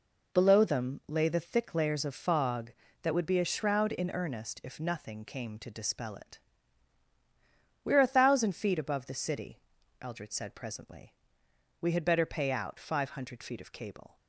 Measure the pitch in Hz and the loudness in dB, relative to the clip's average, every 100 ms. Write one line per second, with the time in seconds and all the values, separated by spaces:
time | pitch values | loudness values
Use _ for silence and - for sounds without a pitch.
0 | _ _ _ 180 190 196 214 135 127 139 | _ _ _ 4 8 8 6 2 0 -6
1 | - 156 160 165 - - - 165 151 147 | -4 0 2 0 0 -2 0 0 0 0
2 | 143 - - 160 131 120 117 - _ _ | -4 -4 0 2 2 -2 -6 -16 _ _
3 | 165 175 165 185 175 - 208 208 214 - | 0 0 2 0 0 0 0 2 2 0
4 | 175 - 175 117 113 - 131 - 165 170 | -2 -2 -4 -4 -8 -10 -12 -6 -4 -4
5 | - 107 107 135 117 107 123 107 104 - | -6 -10 -8 -8 -8 -8 -10 -6 -6 -6
6 | 113 101 - - _ _ _ _ _ _ | -8 -8 -14 -20 _ _ _ _ _ _
7 | _ _ _ _ _ _ _ _ - 285 | _ _ _ _ _ _ _ _ 4 6
8 | 262 262 262 277 226 - 208 170 139 143 | 6 6 6 6 2 0 0 0 0 -4
9 | - 139 - 135 101 - _ _ _ _ | -4 -6 -4 -4 -6 -14 _ _ _ _
10 | 127 113 107 - 104 - 113 - - 80 | -12 -10 -10 -8 -10 -8 -10 -10 -14 -18
11 | - _ _ _ _ _ _ _ 170 170 | -18 _ _ _ _ _ _ _ -2 0
12 | 165 170 160 - 139 123 92 - - 151 | 2 2 2 0 -2 -2 -4 -10 -4 -2
13 | 139 - 127 120 - 120 - - 107 - | -2 -6 -10 -10 -10 -10 -10 -10 -10 -12
14 | - _ | -20 _